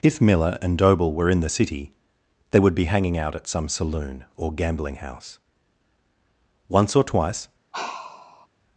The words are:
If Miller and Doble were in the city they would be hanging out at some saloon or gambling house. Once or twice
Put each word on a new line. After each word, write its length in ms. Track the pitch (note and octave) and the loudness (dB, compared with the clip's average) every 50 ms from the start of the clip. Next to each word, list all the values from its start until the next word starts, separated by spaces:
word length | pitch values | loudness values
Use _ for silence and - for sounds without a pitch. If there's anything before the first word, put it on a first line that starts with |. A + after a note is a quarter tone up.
If 180 | - D3+ D3+ - | 4 2 4 4
Miller 380 | A2+ G#2+ G2 E2 D#2+ E2+ - - - | 4 4 6 4 2 0 -2 -2 -2
and 160 | F2+ F2 D#2+ | -2 0 4
Doble 340 | G2 F#2+ G2 E2 F2 D#2+ D#2 | 6 6 6 4 2 -2 0
were 160 | D#2+ F2 F2 | 0 2 2
in 120 | F#2 F2 | 2 2
the 80 | E2 | 0
city 440 | D#2 - - A2+ - D#2 C#2+ C#2 - _ _ _ _ _ _ _ _ _ _ _ _ | -2 -2 -2 -2 -2 -2 -10 -12 -14 _ _ _ _ _ _ _ _ _ _ _ _
they 80 | - G#2+ | 2 4
would 140 | F#2+ G2 E2 | 4 4 2
be 120 | F#2 F2+ | 2 -2
hanging 320 | D#2+ G#2 G2+ F#2+ F2+ E2+ | 0 0 0 0 -2 -2
out 180 | E2 D2+ D2+ - | -4 -4 -6 -8
at 120 | - _ | -8 _
some 220 | - - F2 D#2 D2+ | -6 -6 -6 -4 -6
saloon 560 | - - F2 D#2+ D#2 D#2 D2 C2+ C2+ C2+ C#2+ _ _ | -6 -4 -4 -4 -4 -6 -6 -8 -12 -14 -18 _ _
or 160 | - D#2+ D#2+ | -8 -8 -6
gambling 440 | D#2 D2+ E2 E2 E2 D#2 D2+ C#2+ C2+ | -4 -4 -4 -4 -4 -4 -6 -10 -10
house. 440 | - D2 C2+ B1+ - - - - _ _ _ _ _ _ _ _ _ _ _ _ _ _ _ _ _ _ _ _ _ _ _ _ _ _ _ | -12 -14 -14 -16 -16 -18 -20 -20 _ _ _ _ _ _ _ _ _ _ _ _ _ _ _ _ _ _ _ _ _ _ _ _ _ _ _
Once 260 | F2+ G2 G#2 G#2 - | 2 2 2 4 2
or 80 | C#3 C3 | 0 0
twice 460 | - - G2 D#2+ E2+ G#2+ - - _ _ _ _ _ - - - - - - - - - - - - - _ _ _ _ _ _ _ _ | 2 0 -2 -2 -2 -4 -8 -14 _ _ _ _ _ -12 -10 -10 -10 -12 -14 -16 -18 -20 -20 -20 -20 -20 _ _ _ _ _ _ _ _